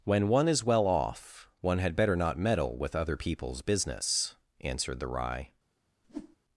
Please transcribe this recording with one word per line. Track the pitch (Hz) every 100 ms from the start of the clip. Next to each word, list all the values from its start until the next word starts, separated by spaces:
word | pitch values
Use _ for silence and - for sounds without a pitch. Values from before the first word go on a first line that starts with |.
"When | - 101 101
one | 127 165
is | 139
well | 113 113 98
off, | 85 57 - - - - _
one | 90 90
had | 92
better | 80 107
not | 87 85
meddle | 73 104 101 65
with | 62 67
other | 80 82
people's | 73 87 78 62 65
business," | - 101 78 53 - - - - _ _
answered | 71 65 - 64
the | 65
rye. | 64 60 64 71 _ _ _ _ _ _ - - _ _